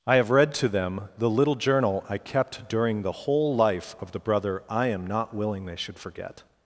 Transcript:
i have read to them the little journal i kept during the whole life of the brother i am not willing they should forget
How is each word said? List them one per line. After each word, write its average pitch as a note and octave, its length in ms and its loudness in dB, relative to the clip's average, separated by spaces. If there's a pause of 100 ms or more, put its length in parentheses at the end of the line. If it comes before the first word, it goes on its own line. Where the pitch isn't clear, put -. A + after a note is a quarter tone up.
i B2 80 6
have A#2+ 160 4
read D3 240 6
to C3+ 120 0
them F#2+ 420 -2 (100)
the A#2 100 2
little C#3 240 4
journal B2 560 2
i G2+ 80 -4
kept - 500 -4
during A2+ 360 0
the F#2+ 80 -2
whole D3 440 0
life G#2+ 460 2
of F#2+ 120 -12
the G2+ 60 -8
brother G2+ 480 -2
i A#2 200 0
am F#2+ 180 -4
not G#2+ 260 -4
willing G#2 360 -4
they E2+ 80 -10
should - 240 -12
forget F2+ 420 -14 (240)